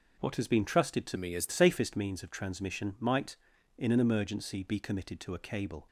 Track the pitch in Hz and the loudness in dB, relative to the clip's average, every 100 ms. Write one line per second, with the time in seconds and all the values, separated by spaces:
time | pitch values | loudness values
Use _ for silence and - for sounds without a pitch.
0 | _ _ - - 117 117 98 170 147 127 | _ _ -4 -2 2 2 4 2 2 -4
1 | - 92 90 87 - - 180 175 113 - | -4 -6 -4 -4 -4 6 6 6 -2 0
2 | 98 92 92 - 98 90 95 - 101 98 | -2 -4 -10 -6 -6 -4 -4 -2 -4 -2
3 | 117 131 - - _ _ _ - 120 120 | 0 0 -2 -14 _ _ _ -4 2 4
4 | 120 110 101 104 - 101 95 104 - 98 | 4 4 0 -4 -6 -8 -4 -4 -2 -4
5 | - 87 - 87 - 104 98 78 - | -4 -10 -8 -10 -6 -6 -6 -8 -12